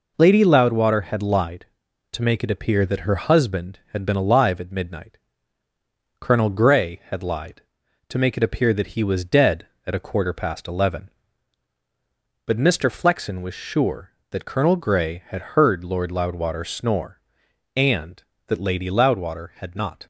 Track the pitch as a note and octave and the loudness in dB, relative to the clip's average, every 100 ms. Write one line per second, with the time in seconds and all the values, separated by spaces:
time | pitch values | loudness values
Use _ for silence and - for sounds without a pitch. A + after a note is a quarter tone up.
0 | _ - E3+ G#3+ G3 C#3+ B2 A2+ A2 G#2+ | _ 4 6 6 6 6 6 4 2 2
1 | G2+ G#2+ G2+ G2+ E2+ F2 - _ _ _ | -2 -4 0 0 0 -8 -20 _ _ _
2 | _ - A#2+ A#2 A2 G2 - G2+ F#2+ F#2+ | _ -4 -2 0 -2 -4 0 0 0 -2
3 | G2 F#2+ - D#3+ A#2+ F#2 F2+ - _ G#2 | -2 -2 4 4 4 -4 -8 -16 _ -6
4 | G2 G2 F#2+ B2+ A2 F#2 F2+ F#2+ F2 D#2+ | -2 -2 2 4 4 0 -6 -8 -8 -10
5 | - _ _ _ _ _ _ _ _ _ | -16 _ _ _ _ _ _ _ _ _
6 | _ _ - A#2+ G#2+ F#2+ A#2+ C#3 E2+ F2 | _ _ 0 2 2 4 4 4 0 -8
7 | - F#2 F2+ D#2 D#2+ - _ _ _ _ | -10 -8 -4 -6 -8 -18 _ _ _ _
8 | _ B2+ C3 - A2+ - A#2+ G#2 G2 - | _ -2 -2 0 -2 0 0 0 -2 -2
9 | G2+ F#2+ F2 C#3+ B2+ E2 - _ - F#2 | -2 -2 2 4 4 0 -10 _ -6 -6
10 | - A2 F2+ - F2 D#2 - F2+ G2 D#2+ | -4 -2 -2 -4 -6 -8 -8 -2 0 -2
11 | F#2+ _ _ _ _ _ _ _ _ _ | -14 _ _ _ _ _ _ _ _ _
12 | _ _ _ _ - A2 D#3 - B2 - | _ _ _ _ -4 2 2 2 -2 2
13 | F3 - - F#2 F#2 - - D#3 A2+ B1+ | 0 0 -8 -8 -8 -10 -4 0 0 -2
14 | F#2+ _ _ F#2+ - C3 D3+ F3+ A2 F#2+ | -12 _ _ -10 -6 0 2 2 2 0
15 | E2 E2+ - F#2+ - - C#3+ F2+ F2 F#2 | 0 -6 -10 -10 -2 2 2 2 -4 -4
16 | F2+ F2+ F2+ F2 E2 D#2+ E2 - A#2+ G2 | -2 -2 -4 -4 -4 -4 -8 -6 -2 -2
17 | - _ _ _ _ _ _ C3 C#3 F#2+ | -4 _ _ _ _ _ _ -2 0 -2
18 | E2 F#2 _ _ _ F#2+ F#2+ F#2 F2+ G2 | -6 -18 _ _ _ -4 -2 -4 -2 2
19 | C3+ G#2+ E2+ E2 E2+ - F#2 F2+ G#2 - | 2 0 -4 -8 -12 -14 -12 -8 -8 -8